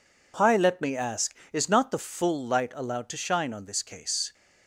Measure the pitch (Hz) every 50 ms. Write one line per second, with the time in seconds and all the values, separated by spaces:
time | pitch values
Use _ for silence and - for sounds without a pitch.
0 | _ _ _ _ _ _ - - 202 226 233 202 180 180 180 - - 135 135 127
1 | 123 120 113 104 - - - - - - - 156 139 - 196 233 262 - - 156
2 | - - - - 175 175 165 143 127 117 123 127 127 120 - 143 131 120 120 120
3 | 117 - - 151 - - 180 175 160 131 110 104 98 92 101 - - - - 92
4 | 78 - - - - - _ _ _ _ _ _ _